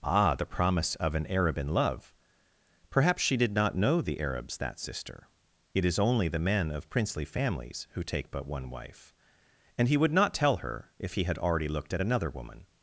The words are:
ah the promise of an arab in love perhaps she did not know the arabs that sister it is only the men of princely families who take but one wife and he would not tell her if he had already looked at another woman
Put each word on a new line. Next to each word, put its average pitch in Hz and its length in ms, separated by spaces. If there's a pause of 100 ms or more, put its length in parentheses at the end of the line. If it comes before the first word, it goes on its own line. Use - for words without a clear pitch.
ah 85 320
the - 100
promise 90 500
of 78 200
an 80 120
arab 87 300
in 69 100
love 82 460 (760)
perhaps 165 320
she - 160
did 113 160
not 104 220
know 131 260
the 87 180
arabs 65 380
that 58 220
sister - 480 (460)
it 90 120
is 87 140
only 110 280
the 78 120
men 90 320
of 73 180
princely 104 340
families 78 680
who 90 120
take 76 280
but 71 160
one 67 220
wife - 440 (640)
and 120 100
he 143 100
would 147 140
not 185 220
tell 143 240
her - 420
if - 140
he 95 100
had 87 140
already 82 300
looked 76 260
at 82 80
another 98 300
woman 55 360 (180)